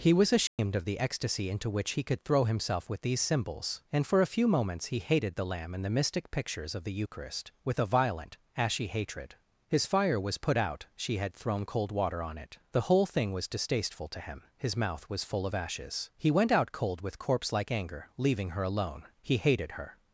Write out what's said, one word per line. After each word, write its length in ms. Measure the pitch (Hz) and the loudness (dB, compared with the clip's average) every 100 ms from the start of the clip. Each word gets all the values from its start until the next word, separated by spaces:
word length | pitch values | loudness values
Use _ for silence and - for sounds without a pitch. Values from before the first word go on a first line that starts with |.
He 120 | 165 | 8
was 200 | 175 202 | 6 6
ashamed 420 | 233 - - 101 | 4 2 0 0
of 100 | 98 | 0
the 120 | 90 98 | 0 -2
ecstasy 500 | 131 - 113 - 95 | -2 0 -2 0 -2
into 180 | 101 117 | 0 0
which 220 | 101 - | 0 0
he 100 | - | -2
could 240 | - 127 | 0 -2
throw 200 | - 143 | 2 4
himself 440 | 113 110 - 90 - | 4 2 0 -2 -2
with 120 | 104 | -4
these 200 | 120 127 | -2 0
symbols. 640 | - 151 101 76 - - _ | 2 0 0 -6 -6 -8 _
And 140 | 147 143 | -2 4
for 120 | 190 | 4
a 140 | 180 | 4
few 140 | - 233 | 2 4
moments 400 | 160 101 85 - | 4 2 -4 -4
he 100 | 120 | -6
hated 380 | - 156 110 | 2 2 2
the 100 | 90 | -2
lamb 300 | 92 90 82 | -4 -4 -6
and 100 | 92 | -4
the 100 | 98 | 0
mystic 360 | 117 - 180 - | 0 0 -2 -4
pictures 420 | - - - 78 | -6 -4 -6 -6
of 120 | 101 | -6
the 80 | 87 | -6
Eucharist, 580 | 95 107 - 69 - - _ | -4 -4 -6 -10 -10 -12 _
with 140 | 131 123 | -4 0
a 80 | |
violent, 520 | 107 123 131 82 - - _ - | 4 4 4 0 -8 -18 _ -2
ashy 300 | 117 - 107 | 0 0 -2
hatred. 480 | 110 104 - 67 - _ _ _ | -2 -4 -6 -12 -18 _ _ _
His 160 | 151 | 0
fire 340 | - 196 196 113 | 4 2 4 2
was 200 | 98 - | 0 -2
put 180 | - 123 | 0 2
out, 300 | 95 73 - | 0 -4 -12
she 220 | - - 104 | -10 -4 -2
had 180 | 98 | -2
thrown 320 | - 120 101 101 | -4 -2 -2 0
cold 240 | 120 101 | -2 0
water 320 | 101 92 85 | 0 0 -2
on 160 | 82 78 | -6 -8
it. 180 | - - _ | -14 -18 _
The 160 | 127 - | 0 4
whole 180 | 185 | 4
thing 260 | 196 - 107 | 4 0 0
was 160 | 92 - | -2 -4
distasteful 600 | - - 123 - - 82 | -4 -2 0 -2 -6 -10
to 140 | 90 | -8
him, 200 | - - - _ | -10 -12 -14 _
his 180 | 123 | -4
mouth 320 | 110 104 78 - | -2 -2 -4 -6
was 160 | 98 | -6
full 220 | - 101 | -2 -2
of 100 | 95 | 0
ashes. 560 | 95 82 - 67 - - _ | -2 -4 -8 -8 -8 -10 _
He 160 | 156 | 2
went 180 | 156 226 | 2 4
out 220 | 214 123 | 2 2
cold 300 | - 107 90 | -2 -2 -2
with 160 | 101 - | -6 -6
corpse 340 | - 123 - | 0 0 2
like 180 | 107 104 | -2 0
anger, 380 | 113 90 76 - - | -4 -4 -8 -12 0
leaving 360 | 135 107 92 | 0 2 -2
her 120 | 85 | -2
alone. 400 | 95 104 90 - - _ | 0 0 -2 -6 -16 _
He 160 | - 123 | -2 2
hated 360 | 151 123 78 | 4 2 0
her. 260 | - 71 - _ | -8 -12 -14 _